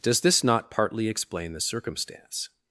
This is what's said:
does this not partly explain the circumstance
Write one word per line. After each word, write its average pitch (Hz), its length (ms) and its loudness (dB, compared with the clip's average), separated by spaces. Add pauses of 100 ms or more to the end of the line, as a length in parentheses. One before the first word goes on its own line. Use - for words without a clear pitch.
does 120 200 2
this - 220 4
not 120 280 4
partly 110 380 0
explain 85 440 -6
the 78 80 -8
circumstance - 880 -8 (200)